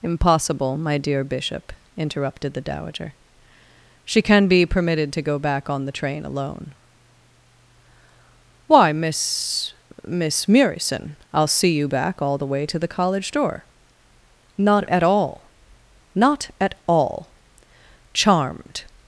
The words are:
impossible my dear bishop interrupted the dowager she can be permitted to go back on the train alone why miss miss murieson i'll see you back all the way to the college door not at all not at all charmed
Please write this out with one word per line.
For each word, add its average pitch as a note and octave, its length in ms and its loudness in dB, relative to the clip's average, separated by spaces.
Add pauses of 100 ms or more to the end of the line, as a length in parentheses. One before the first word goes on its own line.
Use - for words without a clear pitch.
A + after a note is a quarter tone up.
impossible D#3 760 0
my D3+ 200 -2
dear C#3+ 260 -2
bishop C#3 500 -8 (220)
interrupted C#3+ 580 -6
the - 80 -8
dowager C#3+ 540 -10 (880)
she - 160 2
can G3+ 260 4
be F3+ 180 6
permitted D#3+ 480 -2
to E3 80 -4
go D3 160 -2
back C#3+ 320 -4
on C#3 160 -4
the C#3 60 -8
train C#3+ 340 -8
alone C#3 480 -8 (1900)
why A#3+ 260 8
miss - 800 -4 (320)
miss E3 420 -2
murieson G3 680 2 (180)
i'll D#3 140 2
see F3 240 2
you D3 160 0
back C#3 360 -2
all C#3+ 160 0
the C#3 100 -6
way C#3 200 -2
to E3 120 -6
the E3 80 -2
college F#3 440 -2
door C#4 340 -2 (920)
not G#3 320 2
at F3+ 140 2
all F#3 480 0 (640)
not C#4 360 2 (100)
at F#3+ 140 0 (120)
all E3 460 0 (800)
charmed - 720 0 (240)